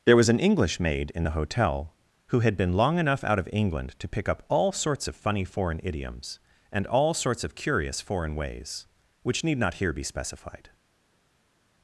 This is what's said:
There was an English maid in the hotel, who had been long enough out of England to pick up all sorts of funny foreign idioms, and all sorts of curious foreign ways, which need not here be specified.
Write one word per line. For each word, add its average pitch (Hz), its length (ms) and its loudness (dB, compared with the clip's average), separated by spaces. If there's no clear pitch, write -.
There 120 120 10
was 120 140 8
an 120 100 4
English 165 400 2
maid 73 340 0
in 82 120 -2
the 80 140 -2
hotel, 78 540 -2
who 127 120 2
had 110 160 2
been 92 160 2
long 127 260 4
enough 143 240 0
out 104 160 0
of 90 140 -4
England 82 460 -2
to - 100 -10
pick - 220 -4
up 80 180 -2
all 180 240 2
sorts - 360 -4
of - 80 -8
funny 104 280 -2
foreign 85 400 -2
idioms, 67 560 -8
and 98 140 -2
all 147 260 2
sorts 123 320 -2
of - 100 -6
curious 85 460 -2
foreign 82 340 -4
ways, 67 520 -8
which 120 200 -2
need 151 140 0
not 101 160 0
here 90 180 -2
be 69 120 -6
specified. - 680 -12